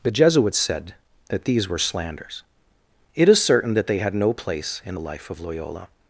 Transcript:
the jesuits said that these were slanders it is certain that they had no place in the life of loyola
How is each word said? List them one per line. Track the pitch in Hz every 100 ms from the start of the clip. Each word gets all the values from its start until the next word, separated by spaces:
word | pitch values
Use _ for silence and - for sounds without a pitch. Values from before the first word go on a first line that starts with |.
the | 123
jesuits | 110 160 160 107 -
said | - 78 85 - _ _ _
that | 98
these | - 120 95
were | 85
slanders | - 95 82 76 - - _ _ _ _ _ _ _
it | - 170
is | 208
certain | - 123 117
that | 107
they | 104 98
had | 101
no | 101 104
place | 120 - 80 - - 85
in |
the | 90
life | 80 76 -
of | 80
loyola | 85 80 78 82 90 _